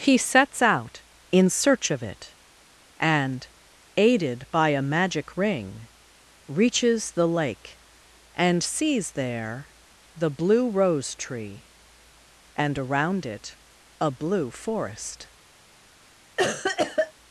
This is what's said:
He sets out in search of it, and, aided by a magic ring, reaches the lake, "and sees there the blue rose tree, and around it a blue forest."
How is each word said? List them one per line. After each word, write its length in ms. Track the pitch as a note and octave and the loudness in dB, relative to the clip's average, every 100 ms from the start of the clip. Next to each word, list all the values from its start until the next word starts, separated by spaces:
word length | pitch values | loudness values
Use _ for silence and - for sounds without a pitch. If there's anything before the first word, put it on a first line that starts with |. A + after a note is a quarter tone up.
He 160 | - B3+ | 6 4
sets 460 | - B3+ C#4 - | 6 4 4 2
out 400 | A#3 D#3 A2+ - - - - | 2 2 -4 -16 -20 -20 2
in 200 | F#3 F#3 | 4 4
search 400 | - C#4 C4 - | 4 2 2 0
of 100 | C#3 | -4
it, 340 | A2 F2+ - - - - - - - - | -6 -10 -18 -20 -20 -20 -20 -20 -20 -2
and, 500 | D#3+ D#3 C3+ C3 - - - - - - | 2 2 0 -4 -10 -20 -20 -20 -6 2
aided 500 | G#3+ B3 D3 A#2+ C3 | 4 4 0 -4 -2
by 200 | E3 D#3 | 2 2
a 120 | C#3 | 2
magic 560 | C#3 D#3 F#3 G3+ - - | 0 0 0 -2 -6 -4
ring, 520 | G#3 D#3 F#2+ A2 A#2 - - - - - - | -2 -2 -8 -14 -18 -20 -20 -20 -20 -20 -8
reaches 640 | C#3+ A#3+ - A#3+ A3+ - | 2 2 2 0 0 -2
the 160 | - E3+ | 0 0
lake, 540 | E3+ D3 - - - - - - - - | 2 -2 -6 -14 -20 -20 -20 -20 -20 -14
"and 300 | - F3+ F3 | 0 2 2
sees 480 | - - D#4 C4 E3+ | -2 -2 0 0 -2
there 640 | - B2+ A#2 A2 A#2+ D3 - - - - | -6 -4 -4 -6 -10 -14 -20 -20 -20 -20
the 160 | D#3+ E3 | -4 -4
blue 400 | C#3 F3 A3+ B3 | -2 2 2 2
rose 460 | G3 F#3+ D3+ - - | 2 2 2 -4 -10
tree, 540 | - B2 G#2 G2+ - - - - - - - - - - | -10 -10 -10 -14 -20 -20 -20 -20 -20 -20 -20 -20 -12 -2
and 200 | D3 C#3 | -2 -2
around 460 | C3 C#3 D#3 F#3+ | -2 0 0 -2
it 320 | C3+ G#2 - - - _ - - | -6 -10 -14 -20 -20 _ -20 -4
a 120 | D#3+ | -4
blue 400 | C3 D#3 G3 B2+ | -2 -4 -2 -4
forest." 800 | - - A3 A2 G#2+ - - - - - - - - - - - - - - F#4 - F#4+ F#4 D#4 - D#5+ - - | -8 -6 -6 -6 -8 -14 -14 -20 -20 -20 -20 -20 -20 -20 -20 -20 -20 -12 -2 -2 -2 -4 -2 -2 0 -2 -6 -20